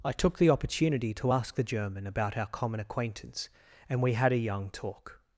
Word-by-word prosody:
I - - 0
took 180 -2 +1
the 170 -2 +8
opportunity 140 -4 +2
to 110 +6 0
ask 130 -3 +2
the 130 - +2
German 100 -3 -4
about 105 +2 -2
our 110 -3 -1
common 115 +1 -4
acquaintance, 110 - -5 0.4
and 125 -1 0
we 125 -1 +4
had 130 +2 +4
a 125 - +4
young 100 -4 -3
talk. - - -10
115 Hz, 200 wpm, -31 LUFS, 105-130 Hz, 0.4 s, the